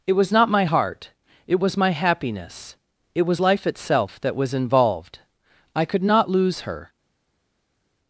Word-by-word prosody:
It 190 - +3
was 195 0 +1
not 225 +1 +5
my 205 -2 +3
heart, 165 -3 -2 0.4
it 180 +2 +1
was 195 0 -1
my 190 -1 +2
happiness, 145 - -4 0.4
it 175 - +2
was 175 0 -2
life 190 +2 +2
itself - - -2
that - - -3
was 135 0 -3
involved. 125 -9 0 0.5
I 160 - +1
could 190 +4 -3
not 210 -1 +3
lose 185 -2 0
her. - - -11
180 Hz, 155 wpm, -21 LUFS, 140-195 Hz, 0.5 s, not